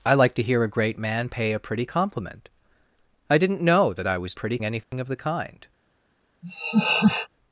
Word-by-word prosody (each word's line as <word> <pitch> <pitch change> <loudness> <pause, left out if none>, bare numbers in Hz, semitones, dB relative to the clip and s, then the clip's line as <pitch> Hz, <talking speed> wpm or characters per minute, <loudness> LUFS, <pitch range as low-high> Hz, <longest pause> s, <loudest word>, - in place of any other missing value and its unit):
I 135 - +5
like 130 -2 +5
to 120 - -1
hear 120 0 +2
a 110 -3 -3
great 110 0 0
man 110 +3 -3
pay 115 -3 -2
a 110 - -2
pretty 110 +3 -5
compliment.'' 185 +9 -4 0.8
I 145 - +7
didn't 190 +3 +1
know 175 +3 +5
that 95 0 -6
I 95 -1 +1
was 90 +1 -6
pretty 110 +5 -5
anything 115 +4 -5
of 130 - -7
the 135 - -4
kind. 155 +5 -6
120 Hz, 175 wpm, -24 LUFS, 110-145 Hz, 0.8 s, I